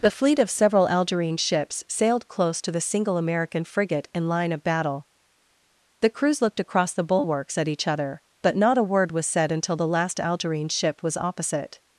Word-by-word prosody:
The 210 Hz, -, +6 dB
fleet 275 Hz, +7 st, +2 dB
of 245 Hz, -7 st, +4 dB
several 205 Hz, -3 st, +4 dB
Algerine 175 Hz, -2 st, 0 dB
ships 150 Hz, -2 st, 0 dB
sailed 235 Hz, +1 st, +1 dB
close 170 Hz, -4 st, -1 dB
to 185 Hz, -, -3 dB
the 170 Hz, 0 st, -2 dB
single 205 Hz, 0 st, 0 dB
American 165 Hz, 0 st, -2 dB
frigate 170 Hz, -4 st, -2 dB
in 170 Hz, -1 st, -1 dB
line 170 Hz, 0 st, 0 dB
of 155 Hz, -3 st, -5 dB
battle. 150 Hz, -4 st, -1 dB, 1.0 s
The 225 Hz, -, +5 dB
crews 290 Hz, +5 st, 0 dB
looked 220 Hz, -3 st, 0 dB
across 180 Hz, -3 st, 0 dB
the 180 Hz, -2 st, -1 dB
bulwarks 160 Hz, -5 st, -1 dB
at 160 Hz, -1 st, 0 dB
each 155 Hz, +2 st, -2 dB
other, 145 Hz, -3 st, -3 dB, 0.2 s
but 185 Hz, 0 st, +3 dB
not 230 Hz, +6 st, +5 dB
a -, -, +5 dB
word 190 Hz, -4 st, +1 dB
was 165 Hz, -1 st, -1 dB
said 165 Hz, -1 st, +1 dB
until 165 Hz, +2 st, -1 dB
the 165 Hz, 0 st, -1 dB
last 170 Hz, +2 st, 0 dB
Algerine 165 Hz, -3 st, -2 dB
ship 160 Hz, -2 st, 0 dB
was 165 Hz, -2 st, -2 dB
opposite. 170 Hz, -4 st, -4 dB
170 Hz, 195 wpm, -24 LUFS, 160-195 Hz, 1.0 s, The